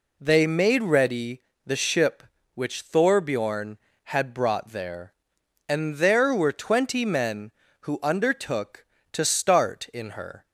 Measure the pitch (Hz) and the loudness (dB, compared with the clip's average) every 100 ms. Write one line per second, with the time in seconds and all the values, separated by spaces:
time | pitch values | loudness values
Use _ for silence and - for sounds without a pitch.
0 | _ _ 139 160 160 160 202 254 214 147 | _ _ 4 4 4 2 2 2 4 4
1 | 127 123 120 127 _ _ - 135 - 175 | 4 0 -8 -10 _ _ -6 -4 0 2
2 | 147 - - _ _ - 123 - - 160 | 2 0 -20 _ _ -8 -8 -8 -2 2
3 | 175 202 151 127 110 107 104 107 _ _ | 4 4 0 -2 -2 -4 -8 -14 _ _
4 | - 139 135 120 120 104 - 110 90 87 | -4 -4 -4 -2 0 -2 -6 -10 -8 -10
5 | 90 _ _ _ _ _ - 147 156 147 | -14 _ _ _ _ _ -6 -4 -4 2
6 | 180 220 269 240 151 - - 226 262 247 | 2 4 2 2 0 -2 -2 0 0 -2
7 | 233 151 117 104 107 _ _ _ - 143 | -2 0 -2 -4 -12 _ _ _ -8 -4
8 | 143 180 240 262 - 117 104 - _ _ | -2 0 0 -2 -4 -6 -6 -14 _ _
9 | _ - 156 - - 175 107 - - 120 | _ -4 -2 0 4 4 2 -6 -12 -12
10 | 110 101 90 95 _ | -12 -12 -14 -16 _